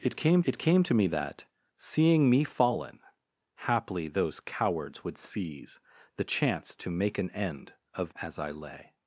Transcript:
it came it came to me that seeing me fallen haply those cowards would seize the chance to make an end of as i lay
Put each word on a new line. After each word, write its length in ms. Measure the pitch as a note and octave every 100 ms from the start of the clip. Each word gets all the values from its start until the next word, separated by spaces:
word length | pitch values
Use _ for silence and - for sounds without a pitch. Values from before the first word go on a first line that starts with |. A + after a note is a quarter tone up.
it 140 | B2
came 260 | - D#3 F3+
it 140 | E3+ -
came 260 | D#3 F#3
to 120 | F3+ A#2
me 100 | F#2
that 380 | D#2 C#2+ - - _ _ _
seeing 520 | - - D#3+ E3 C3+
me 140 | B2+
fallen 560 | D3+ - B2 G2 C2+ - - _ _ _ _ _ -
haply 400 | A#2 - F2+ D#2+
those 320 | G2 E2 -
cowards 640 | - - G#2+ E2+ C#2+ -
would 140 | F2 D#2
seize 640 | - G#2+ E2+ C#2+ D2+ - _ _ _ -
the 80 |
chance 520 | F#2+ - C#3+ F2 - -
to 120 | F#2
make 300 | F2 G#2 G#2
an 100 | F#2
end 440 | F#2+ G2 C#2+ - _ _
of 220 | - F2 -
as 220 | E2 D#2+
i 120 | D2+
lay 420 | D2+ D2 - - _